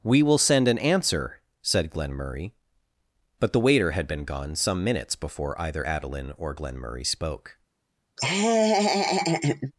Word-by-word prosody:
We 130 +6 +5
will 150 0 +5
send 135 -4 +6
an 120 -1 +3
answer," 170 +5 0 0.2
said 80 - +1
Glenmurray; 70 -5 -8 0.9
but - - 0
the - - +4
waiter 135 +3 +4
had - - -3
been 75 -1 -6
gone 70 +2 -8
some 90 +2 0
minutes - - -1
before 70 +2 -8
either 80 -2 -5
Adeline 70 -1 -6
or 70 - -8
Glenmurray 65 -4 -9
spoke. - - -4
80 Hz, 130 wpm, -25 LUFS, -, 0.9 s, send